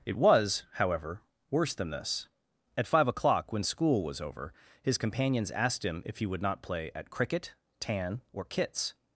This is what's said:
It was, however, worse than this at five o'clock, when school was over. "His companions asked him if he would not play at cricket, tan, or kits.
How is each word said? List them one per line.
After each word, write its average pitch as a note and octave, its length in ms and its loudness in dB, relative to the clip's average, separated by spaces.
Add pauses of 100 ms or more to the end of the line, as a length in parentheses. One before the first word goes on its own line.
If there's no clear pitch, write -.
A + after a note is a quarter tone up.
It G2+ 120 -2
was, A#2+ 560 6
however, E2+ 480 0 (280)
worse D3+ 260 0
than F2 140 -4
this - 380 -6 (500)
at B2 100 -2
five D#3 200 4
o'clock, A#2+ 440 2
when G#2 120 0
school C#3 400 2
was D2 180 -6
over. D2 320 -8 (280)
"His C3 160 0
companions A#2+ 540 0
asked A#2 340 -2
him F2 200 -2
if - 140 -8
he A2 60 0
would F#2 160 -2
not G2 220 -2
play E2 320 -4
at D#2+ 140 -10
cricket, - 440 -4 (260)
tan, G2 420 -2 (120)
or F#2+ 120 -6
kits. - 480 -4 (220)